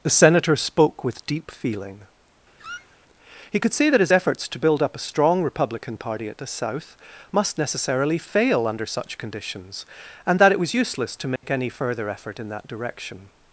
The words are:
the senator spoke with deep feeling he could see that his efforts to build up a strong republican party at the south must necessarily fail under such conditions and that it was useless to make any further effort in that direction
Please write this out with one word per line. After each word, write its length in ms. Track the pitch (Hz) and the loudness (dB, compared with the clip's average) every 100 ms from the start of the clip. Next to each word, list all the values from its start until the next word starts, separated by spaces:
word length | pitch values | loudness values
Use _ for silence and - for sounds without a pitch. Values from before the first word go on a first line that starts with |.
the 60 | 160 | 2
senator 460 | - 160 170 160 | 6 8 8 4
spoke 480 | 143 - - 151 - | 0 0 4 4 4
with 200 | 127 - - | -6 -6 -8
deep 240 | 143 - | -8 -8
feeling 500 | - 135 104 98 98 101 _ _ _ _ _ 1077 1077 _ _ _ _ - - - | -6 -4 -4 -8 -14 -20 _ _ _ _ _ -16 -16 _ _ _ _ -20 -20 -4
he 80 | 202 | 0
could 160 | 220 | 0
see 160 | - 302 | 2 4
that 100 | 254 | 4
his 100 | 180 | 6
efforts 380 | 180 - 131 - | 4 4 -2 -6
to 120 | 127 | 0
build 240 | 156 147 | 2 2
up 120 | 143 | 0
a 60 | 123 | -4
strong 420 | - - 151 185 | -6 2 4 4
republican 540 | 156 - 131 113 - 110 | 0 -2 -2 -2 -8 -8
party 320 | - 110 107 | -6 -6 -8
at 100 | - | -10
the 80 | 135 | -12
south 480 | - 113 131 - - - - - | -6 -6 -6 -10 -20 -20 -20 -4
must 260 | 202 202 - | -2 -2 -2
necessarily 600 | 147 - - 131 143 165 | -4 -2 -2 0 0 -2
fail 500 | - 208 254 156 113 | 0 0 2 2 0
under 180 | 110 110 | -4 -6
such 300 | - - - | -6 -8 -10
conditions 680 | 113 104 - 104 92 95 - - - - | -10 -10 -10 -12 -14 -16 -16 -20 -20 -8
and 140 | - 180 | -2 4
that 140 | 196 | 6
it 60 | 190 | 4
was 160 | 170 | 0
useless 420 | 240 247 - 117 - | 0 -2 -4 -6 -6
to 100 | 135 | -6
make 220 | 131 - | -6 -4
any 200 | 135 127 | -2 -2
further 380 | - 127 117 104 | -4 -4 -4 -6
effort 320 | 98 110 104 | -8 -10 -10
in 100 | 107 | -10
that 180 | 104 - | -10 -10
direction 640 | 110 120 - - 95 95 _ _ | -10 -10 -10 -16 -16 -18 _ _